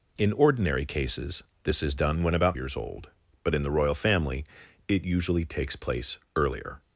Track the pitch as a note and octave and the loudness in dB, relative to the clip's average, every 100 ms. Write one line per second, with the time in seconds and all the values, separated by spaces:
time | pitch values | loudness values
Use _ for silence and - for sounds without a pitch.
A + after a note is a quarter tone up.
0 | _ - G#2 G#2+ D3 B2+ F2 C2 C#2+ D2+ | _ 0 0 6 4 4 0 0 -2 -2
1 | C2+ - C#2 - - _ - D2+ D2+ C#2 | -2 -2 -4 -8 -12 _ 0 2 2 0
2 | D2+ D#2+ E2+ E2 F2+ B1+ C2 - G#1 G1+ | 0 2 2 2 2 0 -6 -6 -8 -10
3 | - _ _ _ E2+ D2+ C#2+ D2+ D2 C#2+ | -16 _ _ _ -2 0 0 2 2 2
4 | A2 F#2+ D2 C2 - - - _ - F#2+ | 2 2 0 -4 -8 -18 -20 _ -2 -2
5 | F2+ F2+ E2+ F2 D#2+ - C#2 - - A#1+ | 0 0 2 0 -2 -4 -6 -6 -4 -4
6 | - - _ - C#2 B1 - - _ | -4 -6 _ -2 -2 -2 -10 -16 _